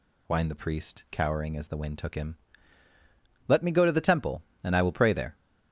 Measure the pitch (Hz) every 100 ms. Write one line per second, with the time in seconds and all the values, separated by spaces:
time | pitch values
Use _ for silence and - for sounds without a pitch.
0 | _ _ _ 82 80 78 - 78 - -
1 | _ - 78 78 78 76 73 76 76 76
2 | 73 - 76 80 _ - _ _ _ _
3 | _ _ _ _ - 151 170 165 175 156
4 | 175 175 73 65 _ _ 92 90 90 -
5 | 113 87 60 - _ _ _